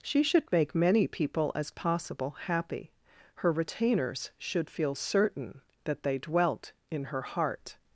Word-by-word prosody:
She 290 0 +3
should 320 +2 +3
make 160 -4 +3
many 180 +5 +5
people 155 -1 -1
as 150 0 -3
possible 165 -5 -2
happy. 170 +2 -4 0.4
Her 175 - +3
retainers 165 - 0
should 170 -5 -2
feel 145 -4 -1
certain 140 - 0 0.2
that 150 -2 -3
they 135 -1 +1
dwelt 160 -1 0 0.2
in 150 -3 -4
her 135 -1 -4
heart. - - -3
165 Hz, 145 wpm, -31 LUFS, 140-175 Hz, 0.4 s, many